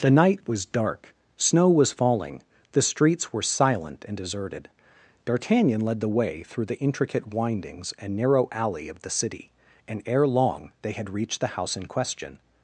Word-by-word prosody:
The 135 Hz, -, +5 dB
night 175 Hz, +8 st, +7 dB
was 110 Hz, -5 st, -2 dB
dark, 110 Hz, +1 st, -3 dB, 0.2 s
snow 175 Hz, +2 st, +6 dB
was 145 Hz, -7 st, +6 dB
falling, 105 Hz, -, 0 dB, 0.3 s
the -, -, +3 dB
streets 160 Hz, +3 st, +3 dB
were -, -, -4 dB
silent 120 Hz, -, +1 dB
and 105 Hz, -, -7 dB
deserted. 95 Hz, 0 st, -8 dB, 0.6 s
D'Artagnan 125 Hz, -, +2 dB
led 110 Hz, 0 st, -2 dB
the 110 Hz, -, -2 dB
way 105 Hz, -8 st, -1 dB
through 115 Hz, +6 st, -6 dB
the 120 Hz, +2 st, -6 dB
intricate 140 Hz, -6 st, -2 dB
windings 105 Hz, -6 st, -4 dB
and 100 Hz, 0 st, -7 dB
narrow 130 Hz, +3 st, +3 dB
alley 110 Hz, -1 st, -4 dB
of -, -, -14 dB
the -, -, -11 dB
city -, -, -3 dB, 0.4 s
and 105 Hz, -2 st, -7 dB
ere 135 Hz, +5 st, +3 dB
long 130 Hz, -1 st, +1 dB
they 105 Hz, -1 st, -4 dB
had 105 Hz, -1 st, -8 dB
reached 105 Hz, +3 st, -4 dB
the -, -, +1 dB
house -, -, -4 dB
in -, -, -9 dB
question. -, -, -5 dB
115 Hz, 175 wpm, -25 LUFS, 105-135 Hz, 0.6 s, night